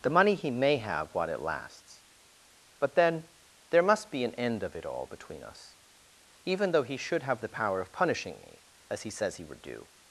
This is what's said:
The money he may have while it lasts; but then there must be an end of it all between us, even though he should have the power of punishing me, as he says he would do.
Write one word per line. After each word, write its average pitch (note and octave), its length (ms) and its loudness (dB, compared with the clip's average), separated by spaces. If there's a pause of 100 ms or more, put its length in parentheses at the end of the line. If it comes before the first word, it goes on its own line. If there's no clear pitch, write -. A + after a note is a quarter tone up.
The - 80 0
money F#3+ 260 6
he D3+ 140 -4
may C3+ 280 2
have F#2 360 -4
while E2+ 160 0
it C2+ 120 -4
lasts; - 600 -8 (800)
but - 160 0
then E3 280 4 (460)
there E3+ 140 6
must G#3 280 2
be C3 120 -2
an A#2 120 -2
end A#2 280 -2
of F2+ 120 -6
it E2 100 -8
all B1+ 200 -6
between - 380 -14
us, - 320 -18 (720)
even F#3 260 0
though D#3 120 4
he C3 140 -6
should D#3 260 -2
have C3 180 0
the G#2+ 80 -6
power G2+ 320 0
of F2+ 100 -8
punishing A2+ 500 -2
me, G1+ 180 -20 (300)
as G#2+ 140 -6
he A2+ 60 -10
says G2 260 -4
he F2+ 80 -14
would D2 180 -14
do. A#1 240 -14 (240)